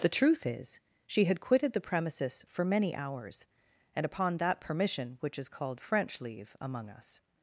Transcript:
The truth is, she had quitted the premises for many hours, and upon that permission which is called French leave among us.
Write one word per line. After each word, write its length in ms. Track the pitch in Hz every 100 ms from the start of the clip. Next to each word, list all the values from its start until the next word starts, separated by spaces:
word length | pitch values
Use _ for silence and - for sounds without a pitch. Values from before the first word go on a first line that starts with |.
The 80 | 170
truth 380 | - 285 320 123
is, 320 | 120 - - _ _
she 200 | - -
had 140 | 180 180
quitted 340 | - 262 285
the 80 | 202
premises 640 | - 170 165 - 131 - -
for 160 | -
many 300 | 180 202 196
hours, 500 | - 139 135 104 - - _ _ _ _
and 80 | -
upon 340 | 156 - 180 170
that 220 | 170 -
permission 580 | - 160 196 - 123 127
which 180 | 151 -
is 100 | 131
called 320 | - 139 127
French 440 | - 214 180 -
leave 340 | 120 110 107 -
among 280 | 135 127 107
us. 300 | 107 - - _ _